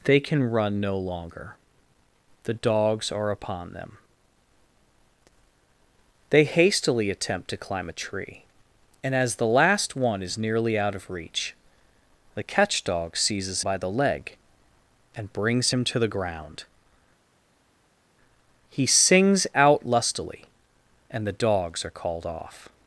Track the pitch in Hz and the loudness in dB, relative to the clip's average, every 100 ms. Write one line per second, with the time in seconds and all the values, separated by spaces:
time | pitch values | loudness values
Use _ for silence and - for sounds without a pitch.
0 | - 139 139 151 123 113 104 101 98 98 | 6 4 4 0 0 0 0 0 -2 -2
1 | 92 90 82 - - - _ _ _ _ | -4 -6 -10 -14 -16 -18 _ _ _ _
2 | _ _ _ _ - 113 120 107 107 110 | _ _ _ _ -8 -2 0 2 2 0
3 | - 101 104 101 - 90 87 90 - - | -4 -4 -4 -4 -8 -10 -10 -12 -14 -18
4 | _ _ _ _ _ _ _ _ _ _ | _ _ _ _ _ _ _ _ _ _
5 | _ _ _ _ _ _ _ _ _ _ | _ _ _ _ _ _ _ _ _ _
6 | _ _ _ 147 147 170 180 - - 120 | _ _ _ 4 6 4 4 4 0 0
7 | 104 92 - 92 - 101 - 95 82 - | 0 -4 -4 -6 -6 -12 -6 -6 -6 -10
8 | - 98 - 101 _ _ _ _ _ _ | -10 -10 -10 -16 _ _ _ _ _ _
9 | 139 131 127 - 113 123 170 202 - 135 | -2 0 0 0 4 6 6 4 -2 0
10 | 123 101 92 107 110 113 113 107 104 98 | 0 0 -4 -4 0 0 0 0 -2 -4
11 | - 90 85 - - - _ _ _ _ | -10 -12 -8 -8 -8 -12 _ _ _ _
12 | _ _ _ - - - 202 - - 87 | _ _ _ -10 -2 2 2 0 -2 -4
13 | 85 - - 104 95 92 98 95 92 107 | -4 -2 -2 -2 -4 -4 -4 -2 -2 0
14 | 139 73 - - _ _ _ _ _ _ | 0 -2 -8 -20 _ _ _ _ _ _
15 | _ - 101 - 107 123 - 127 120 127 | _ -12 -10 -2 0 0 0 0 -2 0
16 | 113 101 90 82 76 80 - _ _ _ | 0 -2 -6 -8 -14 -18 -20 _ _ _
17 | _ _ _ _ _ _ _ _ _ _ | _ _ _ _ _ _ _ _ _ _
18 | _ _ _ _ _ _ _ - 127 - | _ _ _ _ _ _ _ -2 2 4
19 | - 185 196 190 - - 143 147 - 120 | 6 6 6 4 0 4 6 6 2 0
20 | - - 80 - - _ _ _ _ _ | 0 -6 -10 -12 -20 _ _ _ _ _
21 | _ 117 104 98 113 101 85 82 82 - | _ -4 -4 0 2 2 0 -8 -10 -6
22 | 87 85 87 80 - - - _ | -6 -4 -6 -8 -12 -18 -20 _